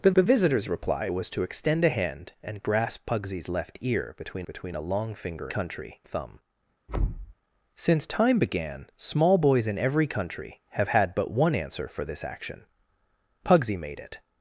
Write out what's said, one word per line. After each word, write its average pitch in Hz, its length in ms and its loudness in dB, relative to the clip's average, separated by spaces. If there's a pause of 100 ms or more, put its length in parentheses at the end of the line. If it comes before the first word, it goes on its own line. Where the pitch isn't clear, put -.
The 190 120 8
the 190 100 6
visitor's 180 460 4
reply 85 420 -2
was 90 220 -2
to 98 140 -2
extend 160 400 0
a 160 60 4
hand 76 420 -4 (100)
and 104 220 -10
grasp 110 420 0
Pugsy's 98 420 -4
left 87 320 -4
ear 98 380 -2
between 90 300 -8
between 90 300 -8
a 78 40 -4
long 101 340 -4
finger 80 340 -8
country 78 580 -8
thumb. 62 340 -8 (1400)
Since 160 320 2
time 240 320 2
began, 80 480 -2 (100)
small 170 400 4
boys 135 300 4
in 101 100 -2
every 139 300 2
country - 600 -6
have - 180 0
had 98 260 4
but 101 160 0
one 151 240 2
answer 76 340 -4
for - 180 -6
this 76 180 -8
action. - 420 -10 (800)
Pugsy 117 320 4
made 73 220 -8
it. - 200 -16 (220)